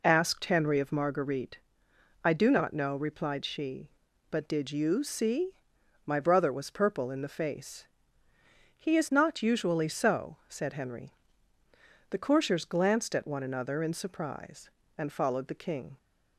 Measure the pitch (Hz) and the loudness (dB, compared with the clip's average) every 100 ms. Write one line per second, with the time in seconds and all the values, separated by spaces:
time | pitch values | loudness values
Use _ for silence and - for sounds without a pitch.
0 | 175 165 180 - - 175 151 143 139 151 | 6 4 2 -4 0 2 2 0 0 -2
1 | 143 147 139 135 110 - _ _ _ _ | -2 -4 -4 -4 -6 -14 _ _ _ _
2 | _ _ 170 160 226 247 156 151 139 139 | _ _ 2 4 6 4 2 -2 -4 -2
3 | 151 - 151 143 - - 139 131 151 _ | -4 -4 -4 -4 -6 -6 -8 -8 -14 _
4 | _ _ _ 160 147 151 135 143 156 208 | _ _ _ -6 -2 -2 -2 0 2 0
5 | 294 - 220 254 370 _ _ _ _ _ | -2 -2 0 0 -2 _ _ _ _ _
6 | - 147 143 180 160 127 143 - 208 202 | -2 0 6 6 4 -2 -10 0 0 2
7 | 127 135 143 - 156 131 - - - _ | -4 -4 -6 -4 -4 -6 -12 -18 -20 _
8 | _ _ _ _ _ _ _ _ - 320 | _ _ _ _ _ _ _ _ 2 2
9 | 311 277 320 - 220 233 180 165 160 - | 4 4 4 2 0 2 2 2 0 2
10 | 226 147 - 160 _ - 143 143 127 120 | 2 2 -4 -16 _ -6 -6 -6 -8 -10
11 | 139 _ _ _ _ _ _ _ _ _ | -14 _ _ _ _ _ _ _ _ _
12 | _ 190 - 302 - 175 - 175 190 226 | _ -6 4 2 4 -2 0 2 4 2
13 | - 135 - 139 131 131 127 143 160 165 | 0 -4 -2 -6 -4 -4 -4 -2 -4 -4
14 | 185 - 151 120 - - - _ _ - | -8 -6 -8 -8 -14 -20 -20 _ _ -8
15 | 147 - 139 127 131 160 - 143 131 135 | -8 -2 0 0 -6 -8 -6 -6 -8 -18
16 | _ _ _ | _ _ _